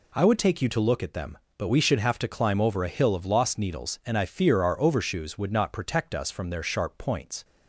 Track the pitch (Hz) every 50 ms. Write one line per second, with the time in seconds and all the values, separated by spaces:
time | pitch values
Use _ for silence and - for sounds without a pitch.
0 | _ _ - - 160 208 240 - - 190 - - 131 117 - 120 110 113 123 -
1 | 95 80 - 87 73 62 - - _ _ _ - 104 104 117 156 - - 143 113
2 | 104 123 117 - - 117 - - 117 107 98 101 107 113 101 98 92 85 - -
3 | 143 117 98 87 92 95 101 117 127 - - - 107 92 80 67 62 - - -
4 | _ 120 113 107 95 - - - 190 170 120 95 90 90 85 - 143 165 151 120
5 | 95 - - 85 78 76 - - 101 101 104 110 101 - - - 92 - - 165
6 | - _ - 78 69 - - - 95 87 87 85 80 - - 101 87 76 _ _
7 | - 143 113 80 - _ - - - _ _ _ _